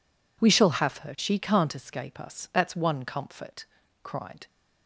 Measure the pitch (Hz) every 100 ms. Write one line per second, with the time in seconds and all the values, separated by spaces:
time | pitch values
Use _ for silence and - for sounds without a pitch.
0 | _ _ _ _ 226 - 196 127 147 -
1 | 147 - - 202 - 208 156 135 - 135
2 | 127 - - - - 175 175 175 165 143
3 | 123 143 139 - - - - _ _ _
4 | - 139 104 - - _ _ _